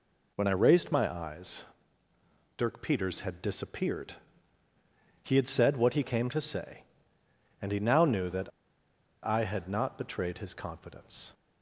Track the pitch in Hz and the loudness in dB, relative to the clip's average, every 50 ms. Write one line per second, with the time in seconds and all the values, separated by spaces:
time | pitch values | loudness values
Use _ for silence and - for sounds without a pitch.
0 | _ _ _ _ _ _ _ - 104 101 95 92 107 131 165 175 - - 165 139 | _ _ _ _ _ _ _ 0 2 2 4 6 8 6 6 6 4 0 0 0
1 | 110 78 82 87 82 78 76 82 90 - - - - - - _ _ _ _ _ | 0 0 -2 -6 -8 -8 -8 -10 -12 -10 -10 -12 -14 -16 -20 _ _ _ _ _
2 | _ _ _ _ _ _ _ _ _ _ _ - 120 113 - - - - 151 95 | _ _ _ _ _ _ _ _ _ _ _ -2 -2 -2 -2 -6 -2 0 0 0
3 | 95 92 85 - - 98 87 85 - 104 95 - 104 - - - 185 170 98 78 | 0 -2 -2 -4 -6 -6 -8 -4 -4 -4 -2 -4 -8 -8 -6 -4 -2 -2 -2 -4
4 | 69 - - - _ _ _ _ _ _ _ _ _ _ _ _ _ _ _ _ | -6 -10 -14 -20 _ _ _ _ _ _ _ _ _ _ _ _ _ _ _ _
5 | _ _ _ _ _ - 131 135 123 - - - 120 131 143 127 117 123 - 151 | _ _ _ _ _ 2 2 2 2 2 4 4 4 4 6 4 2 4 4 2
6 | 131 - 123 113 120 123 - 156 143 - - 92 - - - - - _ _ _ | -2 0 0 0 0 0 -2 -4 -4 -2 -4 -6 -6 -8 -16 -20 -20 _ _ _
7 | _ _ _ _ _ _ _ _ _ _ _ _ 104 101 104 101 104 117 127 156 | _ _ _ _ _ _ _ _ _ _ _ _ -6 -4 -2 0 2 4 6 6
8 | 170 156 113 95 92 90 85 92 95 - _ _ _ _ _ _ _ _ _ _ | 6 6 4 2 0 -2 -2 -4 -6 -6 _ _ _ _ _ _ _ _ _ _
9 | _ _ _ _ - 110 107 113 113 95 104 98 85 92 101 107 127 127 - - | _ _ _ _ -4 0 0 0 0 0 -2 -4 -4 -2 -2 -2 -2 -4 -4 -8
10 | 120 - - - 92 87 87 - 107 92 - - - 85 82 82 - - - - | -10 -8 -4 -4 -4 -4 -4 -6 -10 -10 -10 -8 -8 -10 -10 -10 -14 -16 -18 -18
11 | - - - - - - - _ _ _ _ _ | -16 -14 -12 -12 -12 -12 -16 _ _ _ _ _